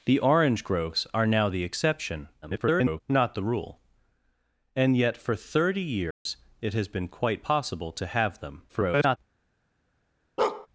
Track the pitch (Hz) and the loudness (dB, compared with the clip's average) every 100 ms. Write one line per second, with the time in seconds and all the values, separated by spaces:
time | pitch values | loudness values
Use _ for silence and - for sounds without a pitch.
0 | - 135 127 160 151 110 - 90 82 - | 2 2 4 4 4 2 0 -2 0 -4
1 | - 110 110 110 104 92 87 - 156 151 | -4 0 2 4 2 0 -4 -2 -2 -2
2 | - 80 71 _ 78 95 117 170 - 80 | -6 -8 -10 _ -10 -4 0 2 0 -2
3 | - 135 120 - 101 117 - - _ _ | 0 0 0 -2 -2 -4 -6 -14 _ _
4 | _ _ _ _ _ _ _ 131 131 123 | _ _ _ _ _ _ _ 0 4 4
5 | 120 - - 107 - 156 175 196 175 107 | 2 -2 -4 -4 0 0 2 -2 -4 -2
6 | 85 - - - _ _ 110 110 98 101 | -4 -6 -12 -14 _ _ -4 -2 -2 -4
7 | 90 - 120 101 - 151 - 82 82 - | -6 -2 -2 -2 0 -2 -2 -6 -8 -6
8 | 92 117 107 - 71 73 _ - 95 147 | -4 0 0 -2 -14 -14 _ -2 2 2
9 | 139 127 _ _ _ _ _ _ _ _ | 2 0 _ _ _ _ _ _ _ _
10 | _ _ _ - 427 - - | _ _ _ -2 -2 -2 -16